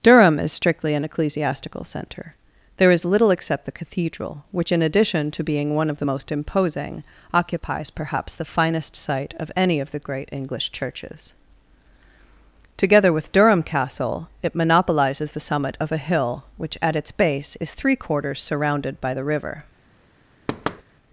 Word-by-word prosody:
Durham 220 -10 +10
is 150 - 0
strictly 160 -3 +2
an 145 +1 -1
ecclesiastical 150 -3 -3
center. - - -9 0.4
There 185 -1 +7
is 175 -1 +5
little 210 +5 +5
except 165 -6 0
the 135 - -7
cathedral, 165 -2 -7
which, 175 -3 -2
in 170 -1 +3
addition 165 -2 +2
to 160 - -3
being 150 -1 -1
one 155 0 +1
of 145 - -9
the 145 - -2
most 135 +1 -3
imposing, 155 +2 -2 0.3
occupies 170 -3 -1
perhaps 155 -1 -5
the 165 - -7
finest 160 0 0
site 140 +1 -1
of 160 - -7
any 180 -5 +3
of 140 +1 -8
the 150 - -6
great 140 -1 -8
English 135 -1 -4
churches. - - -9 1.4
Together 195 -1 +7
with 155 -1 -3
Durham 200 -3 +7
Castle, 140 +2 -3
it 170 -2 -3
monopolizes 165 -4 +3
the 150 - -7
summit 145 -3 -1
of 155 - -3
a 160 - 0
hill 145 -4 -1
which 160 -1 -7
at 160 -1 +1
its 155 -1 -3
base 150 -8 0
is 165 - -5
three 270 -1 +1
quarters 145 - -3
surrounded 145 -3 -2
by 130 -1 -2
the 130 +1 -5
river. 150 0 -4
155 Hz, 160 wpm, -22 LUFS, 145-170 Hz, 1.4 s, Durham